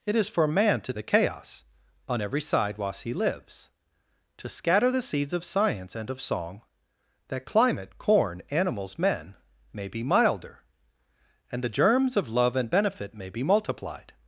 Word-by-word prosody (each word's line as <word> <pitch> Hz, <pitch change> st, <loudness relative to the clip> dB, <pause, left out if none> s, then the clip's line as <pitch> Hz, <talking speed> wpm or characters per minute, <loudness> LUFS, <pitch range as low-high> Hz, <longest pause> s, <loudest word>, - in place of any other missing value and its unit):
It 210 Hz, +1 st, 0 dB
is 215 Hz, -3 st, +2 dB
for 165 Hz, -7 st, +2 dB
man 200 Hz, +7 st, +3 dB
to 130 Hz, -, -5 dB
the 105 Hz, -, -7 dB
chaos; -, -, 0 dB, 0.4 s
on 120 Hz, -3 st, -1 dB
every 125 Hz, +8 st, -2 dB
side, 105 Hz, -8 st, 0 dB
whilst 100 Hz, -3 st, -4 dB
he -, -, -5 dB
lives, -, -, -4 dB, 0.7 s
to -, -, -9 dB
scatter 205 Hz, +9 st, +3 dB
the 260 Hz, 0 st, 0 dB
seeds 145 Hz, -5 st, -2 dB
of 175 Hz, -1 st, -2 dB
science 110 Hz, -, 0 dB
and 110 Hz, +2 st, -6 dB
of 130 Hz, 0 st, -6 dB
song, 90 Hz, +2 st, -4 dB, 0.7 s
that 130 Hz, 0 st, -6 dB
climate, 240 Hz, +3 st, +2 dB
corn, 105 Hz, -, +2 dB
animals, 120 Hz, -, -2 dB
men, 90 Hz, +5 st, -1 dB, 0.4 s
may 100 Hz, -1 st, -7 dB
be 115 Hz, +4 st, -6 dB
milder, 125 Hz, -, +1 dB, 0.9 s
and 125 Hz, 0 st, -5 dB
the 120 Hz, -, 0 dB
germs 255 Hz, -, +3 dB
of 195 Hz, -, +1 dB
love 125 Hz, +2 st, +2 dB
and 125 Hz, -3 st, 0 dB
benefit 195 Hz, -, 0 dB
may 95 Hz, -3 st, -10 dB
be 115 Hz, +5 st, -6 dB
multiplied. 205 Hz, +8 st, -1 dB
130 Hz, 170 wpm, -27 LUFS, -, 0.9 s, man